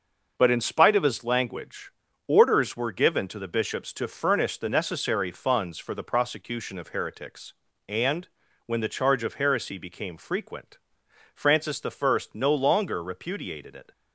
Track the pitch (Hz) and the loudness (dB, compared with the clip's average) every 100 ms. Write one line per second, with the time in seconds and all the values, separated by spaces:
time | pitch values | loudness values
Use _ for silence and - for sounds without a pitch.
0 | _ _ _ _ 123 120 - - 185 202 | _ _ _ _ 4 4 0 6 6 6
1 | 147 113 117 123 127 85 - - - _ | 2 -2 0 0 0 -6 -12 -16 -20 _
2 | _ _ - 160 254 185 120 - 120 101 | _ _ 4 6 8 6 2 -2 -4 2
3 | 147 160 95 104 95 113 107 101 - - | 2 2 -4 -6 -2 -2 0 -4 -8 -6
4 | 117 - 170 196 127 - 107 131 165 170 | -8 -2 0 2 0 -2 0 0 0 -6
5 | - 107 92 - 135 123 90 82 - 101 | -2 -2 -2 -4 0 0 0 -8 -8 -8
6 | - 120 120 104 - 120 - 92 85 101 | -2 -2 -2 -6 -8 -8 -6 -10 -6 -4
7 | 85 - 69 - - _ _ _ - 107 | -6 -8 -14 -14 -18 _ _ _ -6 -2
8 | 127 160 180 _ _ _ - 117 110 - | 0 -2 -8 _ _ _ -4 -2 -2 0
9 | 135 131 113 - 143 127 - 95 85 - | 2 2 -2 -2 -2 -2 -4 -10 -12 -10
10 | 101 82 - 190 - 78 - - _ _ | -10 -10 -6 -8 -6 -14 -14 -20 _ _
11 | _ _ _ _ 143 156 156 143 120 - | _ _ _ _ 4 4 2 -6 -6 -2
12 | 139 113 - 104 135 143 135 185 175 95 | 0 0 -2 -2 0 2 2 2 0 -6
13 | 87 107 165 190 104 78 69 69 - _ | -6 -8 -8 -8 -8 -10 -12 -18 -20 _
14 | _ | _